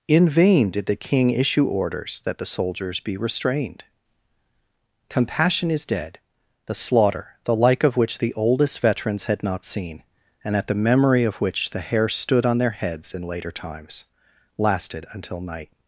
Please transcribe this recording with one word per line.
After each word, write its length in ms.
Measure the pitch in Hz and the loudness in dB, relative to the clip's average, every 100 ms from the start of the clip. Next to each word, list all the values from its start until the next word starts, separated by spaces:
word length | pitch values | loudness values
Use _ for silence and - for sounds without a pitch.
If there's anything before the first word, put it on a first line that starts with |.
| - | 4
In 200 | 156 175 | 4 6
vain 440 | 147 190 180 101 | 6 6 6 2
did 160 | 101 98 | 0 -2
the 80 | |
king 340 | 101 - 135 123 | -4 0 2 2
issue 360 | 123 131 - | 2 0 2
orders 560 | 143 95 90 76 - - | 0 0 -4 -6 -8 -8
that 120 | - 90 | -8 -2
the 80 | |
soldiers 540 | 90 - 92 87 95 87 | -2 0 -2 -4 -6 -6
be 180 | - 98 | -6 -6
restrained. 680 | 113 - 131 143 113 - - _ _ _ _ _ _ _ _ _ _ _ _ | -2 0 0 -2 -6 -10 -20 _ _ _ _ _ _ _ _ _ _ _ _
Compassion 600 | 131 120 - 165 - 180 | -2 -2 0 0 0 -2
is 160 | 190 | -4
dead; 320 | - 95 78 - _ _ _ _ - | -2 -6 -6 -14 _ _ _ _ -4
the 80 | |
slaughter, 640 | 107 - 120 104 85 - _ | 0 4 6 4 0 -12 _
the 120 | - | -2
like 280 | 113 123 127 | 4 4 4
of 140 | 147 123 | 2 2
which 220 | 113 - | 0 0
the 140 | 117 | -4
oldest 440 | 110 110 127 147 - | 0 0 2 2 2
veterans 460 | 117 101 113 101 | 0 2 -2 -4
had 180 | - 104 | -2 -2
not 220 | 101 92 | -2 -2
seen, 380 | - 107 87 78 _ _ _ _ | 0 -2 -4 -12 _ _ _ _
and 100 | 107 | -2
at 120 | 104 - | -2 0
the 80 | |
memory 480 | 104 110 131 139 127 | 0 2 4 4 4
of 160 | 117 - | 0 -2
which 300 | 98 - - | -4 -2 -6
the 100 | 95 | -8
hair 260 | - 113 110 | -4 -2 0
stood 380 | - - 127 | 0 2 2
on 140 | 120 120 | 2 0
their 180 | 123 101 | -2 -2
heads 360 | 92 82 - | -6 -6 -8
in 100 | 90 | -8
later 280 | 87 87 85 | -8 -8 -8
times, 540 | - 82 78 78 - - _ _ _ _ - | -10 -12 -12 -10 -10 -10 _ _ _ _ -2
lasted 480 | 107 92 - 82 - | 0 2 0 -2 -10
until 300 | - - 87 | -14 -10 -8
night. 280 | 90 82 78 _ | -8 -10 -14 _